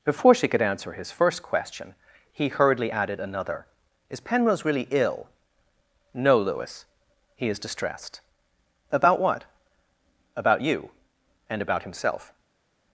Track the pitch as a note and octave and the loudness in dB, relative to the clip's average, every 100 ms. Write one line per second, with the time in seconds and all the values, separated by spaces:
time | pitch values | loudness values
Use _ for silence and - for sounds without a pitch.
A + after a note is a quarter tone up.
0 | - C#3+ B3+ A#3+ C3 A#2 G#2+ G2 - G2 | -2 4 6 6 4 2 0 -2 -8 -12
1 | - - F3 E3+ - E2+ - - - - | -12 0 0 0 -4 -4 -4 -14 -16 -18
2 | _ - _ - C#3 - C#3 B2 A#2 A2 | _ -20 _ -4 -4 2 2 4 -2 -2
3 | G2+ G2 G2 G2 F2+ D2+ - _ _ _ | -4 -4 -6 -6 -6 -8 -12 _ _ _
4 | _ C3 - B3 A#3 F#3 D#3 C#3 A#2+ C#3 | _ -14 -2 0 2 0 0 -2 0 0
5 | A2 - - _ _ _ _ _ _ _ | 0 -2 -14 _ _ _ _ _ _ _
6 | _ B2+ C#3 A#2+ F#2+ C#2 A#1+ - - _ | _ 0 4 4 2 -4 -8 -12 -20 _
7 | _ _ _ _ A#2 G2+ - - F2 - | _ _ _ _ -4 -4 -6 -6 -6 -8
8 | - - _ _ _ _ _ _ _ C#3 | -16 -18 _ _ _ _ _ _ _ 4
9 | E3 F#3 F3+ - - _ _ _ _ _ | 4 4 0 -2 -8 _ _ _ _ _
10 | _ _ _ - A#2 G#2+ C3+ G#2 - _ | _ _ _ -2 2 2 2 -2 -4 _
11 | _ _ _ _ _ G#2+ G2 F2+ G2 - | _ _ _ _ _ -6 -2 -2 -4 -4
12 | A#2 - - _ _ _ _ _ _ | -4 -4 -12 _ _ _ _ _ _